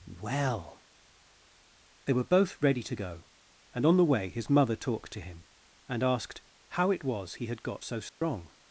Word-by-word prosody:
Well! 130 -9 -3 1.2
they 135 - +3
were 125 0 +2
both 185 +6 +4
ready 140 -5 +3
to 125 - -5
go, 90 -6 -8 0.5
and - - -2
on 170 +4 +7
the 180 - +8
way 115 - +2
his 115 +2 -6
mother 140 -5 +5
talked 115 -2 -4
to - - -8
him, 85 -1 -13 0.5
and 125 0 -2
asked, 125 -4 0 0.3
"How 180 +2 +2
it 190 -6 0
was 105 -9 -3
he 120 - -6
had 115 -1 -7
got - - -6
so 115 -2 -4
strong?" 120 - -5
125 Hz, 180 wpm, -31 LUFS, 105-145 Hz, 1.2 s, the